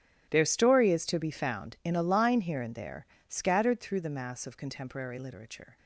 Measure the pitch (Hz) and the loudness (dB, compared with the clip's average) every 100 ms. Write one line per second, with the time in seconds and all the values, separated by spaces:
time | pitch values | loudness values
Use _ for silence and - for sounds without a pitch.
0 | _ _ _ 151 151 - 233 262 220 165 | _ _ _ 2 2 4 6 8 6 4
1 | - 170 156 - 139 104 113 - 170 175 | 0 -2 -2 -2 -2 -2 -8 -8 -2 0
2 | 170 196 233 247 170 143 117 113 85 - | 2 4 4 2 0 -4 -4 -8 -10 -10
3 | - _ _ - 190 185 233 240 - 196 | -14 _ _ -4 0 2 2 0 -2 -4
4 | 165 139 123 127 - - 139 - 131 139 | -4 -6 -6 -8 -12 -8 -10 -8 -10 -8
5 | 127 123 131 120 113 - - 120 | -8 -8 -10 -12 -16 -16 -18 _